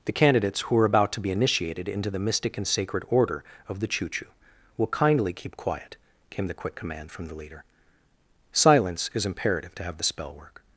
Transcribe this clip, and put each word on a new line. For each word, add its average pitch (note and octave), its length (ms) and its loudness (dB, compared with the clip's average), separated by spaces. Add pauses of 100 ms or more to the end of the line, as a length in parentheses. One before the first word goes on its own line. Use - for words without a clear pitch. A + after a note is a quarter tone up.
"The C#3+ 60 0
candidates A#2+ 500 4
who - 160 2
are A2 80 6
about G#2+ 280 4
to - 60 -6
be G2 120 -2
initiated F#2 560 0
into G2+ 220 -4
the F#2+ 100 -4
Mystic G#2+ 380 -2
and G2+ 100 -4
Sacred F#2+ 420 -2
Order A#2+ 340 2 (240)
of G2 120 -8
the G#2+ 80 -2
Choo - 220 -4
Choo - 180 -6 (500)
will A2+ 80 2
kindly C#3 460 2
keep - 240 -12
quiet!" - 400 -6 (340)
came G2 180 -4
the E2 60 -6
quick - 220 -8
command D#2 360 -10
from E2 180 -10
the D#2+ 60 -10
leader. D2+ 300 -14 (880)
"Silence G#2 640 4
is G2+ 120 -2
imperative F2+ 500 -2
to E2+ 80 -10
have E2 140 -8
the - 60 -6
spell D2 300 -6
work." - 280 -20 (140)